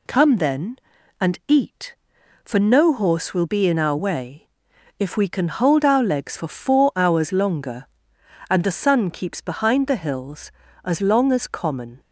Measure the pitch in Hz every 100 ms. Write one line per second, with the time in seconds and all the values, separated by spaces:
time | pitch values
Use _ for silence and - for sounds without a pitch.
0 | - 247 311 220 147 135 190 254 _ _
1 | _ _ 185 175 - 294 - _ - -
2 | _ _ _ _ - 196 208 254 339 254
3 | 196 165 - 180 170 208 185 165 156 147
4 | 196 151 123 143 _ _ _ _ _ _
5 | 190 - 196 185 175 - 262 302 285 269
6 | 226 143 - - 165 - - 262 277 185
7 | 180 165 156 185 196 160 131 120 - _
8 | _ _ _ - - 185 180 - 294 269
9 | 190 - 170 - - - 220 269 269 233
10 | 156 131 135 147 - _ _ _ - 170
11 | 196 220 269 254 - - 165 131 120 123
12 | _